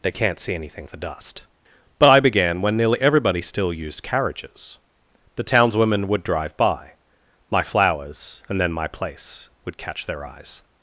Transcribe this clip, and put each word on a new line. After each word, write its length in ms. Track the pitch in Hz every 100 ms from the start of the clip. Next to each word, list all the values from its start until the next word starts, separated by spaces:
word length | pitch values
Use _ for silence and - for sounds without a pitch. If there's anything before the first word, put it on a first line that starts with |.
They 100 | 95
can't 280 | - 107 85
see 160 | -
anything 320 | 87 78 -
for 120 | 78 78
dust. 460 | 82 - - - _ _ _ _ _ _
But 100 | 143
I 120 | 135
began 400 | 131 104 87 87
when 160 | 101 110
nearly 240 | 113 117
everybody 400 | 135 147 107 90
still 320 | - - 92
used 300 | 82 78 -
carriages. 760 | - 131 113 - - - - - _ _ _ _ _
The 80 | -
townswomen 640 | 117 123 120 107 110 101 98
would 160 | 101
drive 320 | - 80 78
by. 380 | - 113 80 71 _ _ _ _ _ _
My 140 | 98
flowers, 800 | - 104 95 78 71 - - - -
and 120 | 98
then 120 | 87
my 140 | 82 80
place, 640 | - 85 80 - - - _
would 140 | - 98
catch 260 | - -
their 200 | - 78
eyes. 400 | 71 69 - - _ _